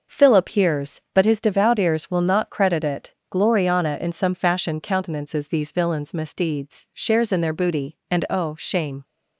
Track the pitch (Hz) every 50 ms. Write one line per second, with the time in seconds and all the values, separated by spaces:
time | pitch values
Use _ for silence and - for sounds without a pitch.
0 | _ _ - - 285 269 233 190 180 - - 208 190 170 151 143 143 - - -
1 | _ _ _ 190 190 214 226 - - 214 180 196 202 226 240 220 190 170 160 156
2 | - _ 180 180 175 180 190 214 - _ - - 196 185 180 156 151 147 139 -
3 | - - _ _ _ _ - 180 202 226 233 208 180 180 180 180 165 151 147 -
4 | - 170 170 - 202 180 185 - - 175 175 180 - 170 156 156 - - 202 185
5 | 185 - 156 147 147 - - 151 147 - - 156 151 - _ 180 170 170 165 151
6 | 147 - - 165 156 - - - 180 165 151 143 139 _ - - - _ _ -
7 | - - 220 226 233 220 196 170 165 160 156 160 180 180 160 147 135 147 - _
8 | _ _ 180 175 175 - - 190 170 156 151 - - - - 180 156 147 135 139
9 | 135 _ _ _ _ _ _